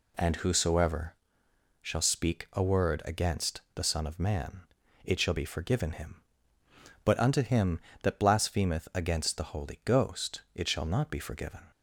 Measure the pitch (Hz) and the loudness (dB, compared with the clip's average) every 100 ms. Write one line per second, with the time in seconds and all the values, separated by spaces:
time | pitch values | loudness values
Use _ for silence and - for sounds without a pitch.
0 | _ - 85 80 92 85 87 85 85 76 | _ -2 0 2 0 2 2 4 4 0
1 | 80 _ _ _ _ _ _ _ - 85 | -6 _ _ _ _ _ _ _ -6 -2
2 | - - 85 82 - - 92 95 87 76 | -2 0 -2 -2 -6 -2 2 2 2 0
3 | - 85 90 78 - - _ - 90 80 | -4 -2 -2 -2 -6 -8 _ -6 -4 -2
4 | 76 85 92 98 64 92 - _ _ _ | -4 -2 -2 0 -4 -12 -20 _ _ _
5 | - 90 - 82 73 - 85 123 80 - | -2 0 0 -2 -4 -8 -2 -2 -2 -6
6 | 78 - _ _ _ _ _ - - - | -12 -16 _ _ _ _ _ -20 -20 -2
7 | - 104 120 143 123 123 92 80 - - | 0 4 4 2 2 2 2 0 -8 -4
8 | 98 - 101 107 - - 92 80 - 92 | -4 4 6 6 2 0 2 0 -2 -4
9 | 87 80 - - 85 78 71 69 - 131 | 0 0 -2 -4 -6 -6 -8 -8 2 2
10 | 113 - - - _ - 82 - 80 87 | 2 -4 -10 -10 _ -6 -4 -2 0 -2
11 | 151 73 - 76 - - - _ | -2 -6 -8 -8 -10 -12 -20 _